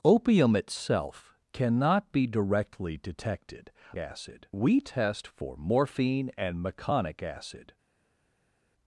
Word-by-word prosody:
Opium 210 - +7
itself 100 - -3 0.2
cannot 150 - +2
be 135 -3 +3
directly 100 -6 -2
detected, - - -9 0.3
acid - - -11
we 135 - +4
test 105 - -3
for 65 -3 -11
morphine 130 - 0
and 90 -2 -3
meconic 95 +1 -3
acid. - - -11
115 Hz, 95 wpm, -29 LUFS, 100-140 Hz, 0.3 s, Opium